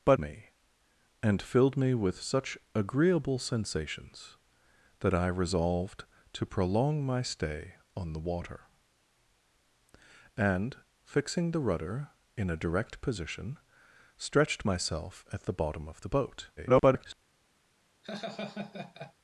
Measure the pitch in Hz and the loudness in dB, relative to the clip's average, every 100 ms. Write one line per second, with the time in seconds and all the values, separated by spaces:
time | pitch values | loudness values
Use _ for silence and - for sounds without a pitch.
0 | - 135 73 76 - _ _ _ _ _ | 6 4 2 -10 -20 _ _ _ _ _
1 | _ _ 110 98 - 123 135 139 131 123 | _ _ 2 2 4 4 6 4 2 2
2 | 95 - - 135 - - _ 110 98 131 | 0 -2 -2 -2 -2 -14 _ -2 0 2
3 | 175 175 139 131 - 117 101 - 78 - | 4 4 0 -4 -2 -2 -2 -4 -4 -8
4 | - - - - _ _ _ _ _ _ | -12 -18 -20 -20 _ _ _ _ _ _
5 | 101 90 90 92 87 90 85 87 92 - | 2 4 2 2 2 2 2 0 -2 -8
6 | - _ _ - 107 - 90 104 139 151 | -20 _ _ -6 -4 0 2 2 2 0
7 | 135 127 123 - 78 76 92 - _ - | 0 -2 -2 -4 -4 -4 -10 -18 _ -8
8 | 85 78 85 87 - - - _ _ _ | -6 -4 -4 -4 -6 -16 -20 _ _ _
9 | _ _ _ _ _ _ _ _ _ - | _ _ _ _ _ _ _ _ _ -20
10 | - - - - 101 92 113 - _ _ | -20 -20 -14 2 2 4 0 -6 _ _
11 | - 147 - - 170 165 123 82 80 120 | -2 -2 0 -2 0 0 0 0 -2 -6
12 | 147 _ _ - 95 80 85 87 - - | -8 _ _ -4 -2 0 0 0 -2 -6
13 | - 101 78 - 90 147 _ _ - - | -6 -4 -8 -8 -10 -10 _ _ -20 -20
14 | - _ - 139 151 - 107 90 - 80 | -20 _ 0 2 2 0 0 0 -2 -4
15 | 85 - - 101 - 95 78 76 76 - | -8 -14 -10 -6 -6 -2 -2 -2 -12 -12
16 | 90 139 123 - - - - 127 135 127 | -2 -2 -2 -8 -16 -12 4 6 8 4
17 | - - _ _ _ _ _ _ _ _ | -6 -20 _ _ _ _ _ _ _ _
18 | - 208 202 - 202 208 - 185 - - | -12 -10 -10 -8 -10 -8 -10 -12 -16 -14
19 | 139 _ | -18 _